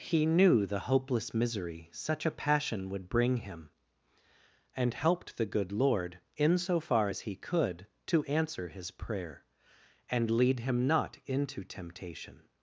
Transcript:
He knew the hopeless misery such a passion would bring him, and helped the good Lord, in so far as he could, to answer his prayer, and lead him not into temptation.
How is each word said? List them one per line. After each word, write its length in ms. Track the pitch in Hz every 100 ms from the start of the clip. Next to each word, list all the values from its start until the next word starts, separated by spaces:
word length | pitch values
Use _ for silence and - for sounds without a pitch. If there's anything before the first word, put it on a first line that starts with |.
He 240 | - 165
knew 400 | 156 165 190 120
the 240 | 95 98 101
hopeless 420 | 131 131 120 -
misery 560 | 110 120 113 87 82 80
such 340 | - - 156
a 60 | 165
passion 580 | - 147 147 - 98 95
would 180 | 98 92
bring 300 | 120 123 127
him, 320 | 98 85 76 _ _ _ _ _ _ _ _ _ _
and 200 | - 127
helped 420 | - 160 180 - -
the 80 |
good 260 | 107 104 92
Lord, 460 | 101 135 104 90 90 _ -
in 200 | 151 180
so 220 | 175 175
far 300 | - 120 104
as 200 | 95 113
he 80 |
could, 500 | 95 - 170 113 85 - _ -
to 160 | 165
answer 440 | - 151 160 - 87
his 240 | 95 87
prayer, 500 | - - 104 87 71 _ _ _ - _ _ _
and 220 | 123 113
lead 300 | 113 127 127
him 260 | 120 123 127
not 320 | 156 92 - -
into 380 | 135 139 -
temptation. 800 | 92 - 87 - 90 82 - 78 _ _